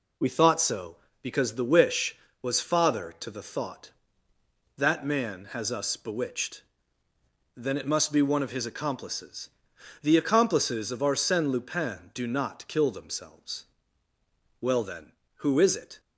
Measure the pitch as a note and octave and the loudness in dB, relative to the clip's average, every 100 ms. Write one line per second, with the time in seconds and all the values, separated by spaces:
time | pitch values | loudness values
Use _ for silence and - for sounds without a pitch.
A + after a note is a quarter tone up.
0 | _ _ C3 - E3 D#3 - G#2+ F2+ - | _ _ -2 6 6 6 0 -2 -8 -16
1 | _ _ C3 C#3+ A#2+ A2+ A#2+ E3 B2+ - | _ _ -4 -2 -2 -2 4 6 6 2
2 | - - _ _ B2+ A#2+ - F3 E3 A2 | -6 -8 _ _ -2 -2 0 2 2 0
3 | E2+ - - G2+ - - G#2 F#2 - _ | -8 -12 -12 -12 -8 -6 -6 -12 -20 _
4 | _ _ _ _ _ _ _ - C#3+ E3+ | _ _ _ _ _ _ _ 0 0 0
5 | C#3 C#3+ A#2 F#2 G2+ B2 G#2+ A2+ - - | -2 -2 -2 -8 -8 -6 -4 -4 -6 -6
6 | A#2+ G#2+ B2 - - - _ _ _ _ | -6 -6 -6 -6 -8 -10 _ _ _ _
7 | _ _ _ _ _ - B2 C#3 C3+ D3+ | _ _ _ _ _ -8 -4 -4 0 0
8 | - D3 C#3 C#3+ C3 B2+ A2+ - D3+ B2+ | 2 2 2 0 -2 -4 -6 -4 -4 -4
9 | F2+ - F2+ - - _ _ _ - - | -8 -10 -10 -16 -16 _ _ _ -20 -4
10 | D3 D#3+ D#3 A3 A#3 D3+ - A#2 G#2 A#2+ | 4 4 6 4 6 2 0 -4 -4 -2
11 | C#3+ C3+ - F3+ D3 B2+ B2 F3 B2+ F2+ | 0 0 2 2 2 -2 -2 -4 -4 -6
12 | F2+ - A#2+ C3+ B2 - - D#3 C#3+ F#2 | -12 -6 -4 -2 -4 -8 -4 0 0 0
13 | D#2+ - D#2+ D#2 - - - _ _ _ | -10 -10 -10 -20 -12 -14 -14 _ _ _
14 | _ _ _ _ _ _ B2 B2 G2 E2 | _ _ _ _ _ _ 0 0 -2 -10
15 | D#2 _ _ _ D3 C3+ F#3+ - - - | -14 _ _ _ 0 4 4 2 -8 -20
16 | _ | _